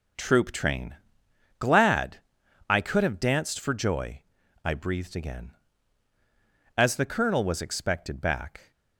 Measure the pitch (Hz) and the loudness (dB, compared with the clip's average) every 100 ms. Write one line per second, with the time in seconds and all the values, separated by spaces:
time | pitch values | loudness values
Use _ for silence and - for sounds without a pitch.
0 | _ - - 123 - - 80 65 62 - | _ -14 2 4 4 -2 -2 -2 -8 -14
1 | _ _ _ _ _ _ 117 165 190 92 | _ _ _ _ _ _ 4 4 6 2
2 | 64 - _ _ _ _ - 104 - 202 | -2 -12 _ _ _ _ 0 0 2 0
3 | 196 95 123 139 156 - - 120 107 73 | 0 0 0 0 -2 -6 -4 -2 0 0
4 | 62 65 _ _ _ _ 85 73 92 90 | -4 -12 _ _ _ _ -6 -4 -2 -4
5 | 90 90 78 62 62 _ _ _ _ _ | -4 -8 -8 -10 -12 _ _ _ _ _
6 | _ _ _ _ _ _ _ - 120 - | _ _ _ _ _ _ _ 2 2 2
7 | 135 - 233 160 95 82 80 - - 87 | -2 0 2 2 0 -2 -4 -4 -2 -2
8 | - 69 85 67 - - - _ _ | -4 -4 -2 -2 -6 -16 -20 _ _